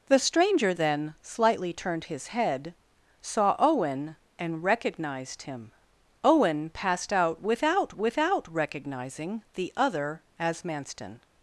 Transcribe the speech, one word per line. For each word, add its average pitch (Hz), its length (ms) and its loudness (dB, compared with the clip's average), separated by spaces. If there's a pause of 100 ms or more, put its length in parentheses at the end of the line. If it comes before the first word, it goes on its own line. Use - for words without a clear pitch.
The 269 120 6
stranger 330 540 4
then 151 480 0
slightly 220 520 0
turned 165 320 -4
his - 220 -10
head, 170 460 -2 (480)
saw 202 380 2
Owen, 160 580 0 (220)
and 165 240 -6
recognized 160 800 -4
him. 120 320 -12 (500)
Owen 175 460 4
passed 180 420 -2
out 170 300 2
without 302 540 0
without 302 520 0
recognizing 151 960 -4 (120)
the 185 200 -4
other 160 460 -2 (160)
as 165 240 -2
Manston. 131 600 -8 (200)